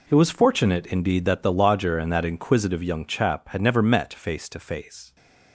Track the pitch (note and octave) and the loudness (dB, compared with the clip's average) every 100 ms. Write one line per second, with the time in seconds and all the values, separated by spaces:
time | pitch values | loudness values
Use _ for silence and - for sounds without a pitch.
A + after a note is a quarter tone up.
0 | _ D3 E3 - B3 B3 G#2+ F2+ E2+ F#2 | _ 2 2 4 2 4 0 0 -2 -4
1 | F2+ F#2 F2+ F2+ G2 F2+ G2+ G#2 F#2 E2 | 0 0 0 0 0 2 2 2 0 -2
2 | E2+ E2+ E2+ E2+ - B2 G2+ E2+ F2 D#2+ | -2 -2 -2 -8 0 0 2 -2 -4 -6
3 | D#2 - G2+ D2 - G2 A2 A#2+ G#2+ A#2 | -6 -2 -2 -2 -6 -2 0 2 2 0
4 | C#2 - - D#2 - - - D#2+ - - | -2 -10 -8 -8 -10 -16 -10 -12 -10 -20
5 | - _ _ _ _ | -20 _ _ _ _